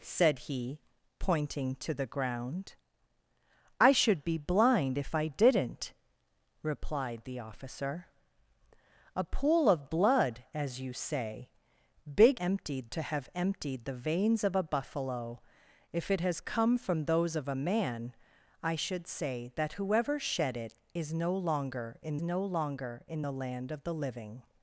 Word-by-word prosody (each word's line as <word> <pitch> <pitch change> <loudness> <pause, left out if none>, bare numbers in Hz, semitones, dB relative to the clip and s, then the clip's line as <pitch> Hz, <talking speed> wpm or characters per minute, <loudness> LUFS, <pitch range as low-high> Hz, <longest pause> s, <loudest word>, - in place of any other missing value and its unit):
said 155 -7 +4
he, 130 +1 -5 0.4
pointing 145 -6 0
to 155 +4 -4
the 135 -2 -3
ground. 130 - -4 1.0
"I 255 - +11
should 210 - +5
be 165 +1 0
blind 180 - +4
if 140 +2 -4
I 155 -1 +2
didn't," 205 - +3 0.7
replied 140 -6 -4
the 125 0 -7
officer. 135 +8 -7 1.1
"A - - 0
pool 305 -3 +3
of 150 -8 +3
blood 165 - +3
as 140 -4 -4
you 130 -1 -6
say, 125 -5 -4 0.6
big 235 - +8
emptied 155 -9 -2
to 160 - -3
have 145 -3 -4
emptied 165 -9 -2
the 135 - -4
veins 190 - +1
of 195 -1 +2
a 190 - +4
buffalo. 130 -5 -4 0.5
If 170 +3 -3
it 195 -3 +3
has 175 -2 0
come 230 +2 +3
from 180 -11 -1
those 165 +1 +2
of 145 -2 -3
a 135 - -1
man, 135 - -1 0.5
I 165 0 0
should 175 +2 -3
say 125 -5 -5
that 155 0 -2
whoever 225 +9 +1
shed 155 - 0
it 115 -1 -7 0.2
is 160 -2 -4
no 170 +3 0
longer 135 -9 -2
in 150 -2 -4
no 175 +3 -1
longer 140 -10 -3
in 160 -2 -5
the 140 -1 -3
land 130 0 -5
of 150 -2 -7
the 170 -1 -3
living." 125 -5 -6
150 Hz, 150 wpm, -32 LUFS, 130-180 Hz, 1.1 s, I